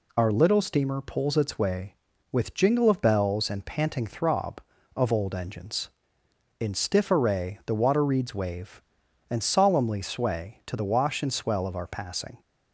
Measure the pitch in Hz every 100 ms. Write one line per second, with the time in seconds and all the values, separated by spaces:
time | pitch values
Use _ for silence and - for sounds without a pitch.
0 | _ - 113 107 175 208 196 147 139 135
1 | - - 139 151 143 - 101 92 95 _
2 | _ _ _ 131 - - 196 240 233 190
3 | 113 107 101 104 - 101 - - 151 -
4 | 110 - 165 127 - - _ _ _ -
5 | 123 113 98 95 90 - 110 - - _
6 | _ _ _ _ _ _ 110 95 - 202
7 | 208 175 117 95 90 98 - 110 123 147
8 | 143 131 123 101 92 87 95 - _ _
9 | _ _ _ 120 - - 196 170 117 104
10 | - - 120 85 90 - - 104 101 113
11 | 143 - 139 - - 101 92 90 87 -
12 | 92 90 - 117 _ _ _